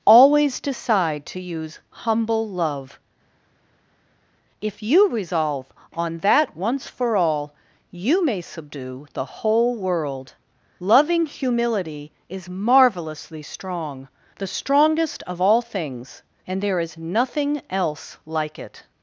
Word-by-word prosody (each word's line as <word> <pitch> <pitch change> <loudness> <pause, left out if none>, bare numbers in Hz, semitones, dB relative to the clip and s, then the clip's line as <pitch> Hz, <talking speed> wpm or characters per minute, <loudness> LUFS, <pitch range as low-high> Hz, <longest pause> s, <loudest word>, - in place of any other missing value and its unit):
Always 275 +4 +8
decide 190 - 0
to 185 - -7
use 165 -3 -7
humble 225 -1 -1
love. 155 -8 -4 1.6
If 210 0 -5
you 345 - +5
resolve 155 - -2 0.2
on 165 0 -3
that 210 - +3
once 230 - -2
for 235 -4 -1
all, 150 -4 +1 0.4
you 270 - +1
may 220 - 0
subdue 145 -4 -10
the 130 - -3
whole 230 - +1
world. 155 -9 -3 0.4
Loving 295 - +4
humility 225 - -2 0.2
is 185 0 -9
marvelously 180 - +2
strong, 155 -6 -7 0.3
the 195 - -4
strongest 305 - +2
of 180 0 -7
all 215 +5 +5
things, 150 - -7 0.2
and 185 +1 -3
there 200 -3 0
is 165 -1 -4
nothing 255 - -1
else 175 -5 -3
like 155 -1 -3
it. - - -12
185 Hz, 115 wpm, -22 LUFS, 155-235 Hz, 1.6 s, Always